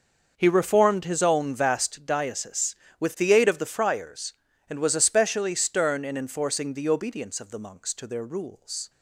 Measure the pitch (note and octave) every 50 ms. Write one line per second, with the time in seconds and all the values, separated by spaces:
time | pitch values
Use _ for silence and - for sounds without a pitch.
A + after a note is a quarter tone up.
0 | _ _ _ _ _ _ _ _ F3+ F3 E3+ F#3 E3+ - - G#3 G#3+ G#3 G3+ F#3+
1 | F3 E3+ F3 D3+ F3+ E3+ D#3+ D3+ D3 C#3+ C3 A#2 C#3 C3 B2+ - - - - -
2 | D3 - D3 D3 D3 C3 G#2+ - - - - - - - - _ _ - _ _
3 | D#3+ D#3+ - - F3+ F#3 G3+ A3 A#3+ G#3 F3 D3+ D#3 - - - A3 G3+ D3+ G#2
4 | E2+ D2+ C#2+ - - - _ _ _ _ _ _ _ _ D3+ C#3+ D3 D#3 - D#3
5 | - - - A3 A3 G#3 - G#3+ G3+ F#3+ F3+ - - - - F#3+ E3 D3+ C#3+ C#3
6 | C#3+ C#3 C#3 C3+ C3 C3 - D3+ D3 C#3+ - - C#3+ C#3+ C3 C#3 C#3+ D#3 D#3 D#3
7 | F#3+ A#3+ - D3+ A#2+ G2 - - A#2 G#2 B2 G#2+ G#2+ G2+ F#2+ F2+ - - - -
8 | C3 A2 B2 A#2 A#2 A#2+ D#3 G3 F3+ A#2 G2+ _ _ - - - - - _ _